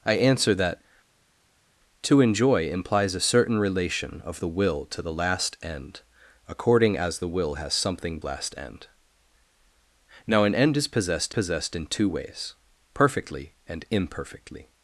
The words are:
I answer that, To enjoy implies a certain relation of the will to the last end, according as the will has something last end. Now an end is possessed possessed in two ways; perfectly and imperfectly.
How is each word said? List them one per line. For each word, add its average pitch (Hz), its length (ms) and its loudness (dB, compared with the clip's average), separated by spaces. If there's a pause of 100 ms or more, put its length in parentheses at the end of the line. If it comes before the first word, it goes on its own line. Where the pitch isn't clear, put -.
I 110 80 2
answer 113 420 4
that, 90 260 -2 (1200)
To 139 180 6
enjoy 110 480 4
implies 95 460 0
a 92 40 -4
certain 120 400 2
relation 92 640 -2
of - 180 -8
the 92 80 -2
will 82 380 0
to - 160 -10
the 82 100 -6
last 90 500 -2
end, 73 400 -12 (460)
according 110 480 4
as 82 220 -2
the 90 100 -4
will 82 280 -2
has 73 180 -4
something 85 500 -4
last 69 320 -8
end. 65 300 -14 (1400)
Now 107 180 4
an 104 100 2
end 143 220 4
is 143 120 0
possessed 87 460 -2
possessed 87 460 -4
in 82 120 -4
two 107 200 0
ways; - 480 -6 (380)
perfectly 90 600 -2 (140)
and - 240 -10
imperfectly. - 800 -6 (140)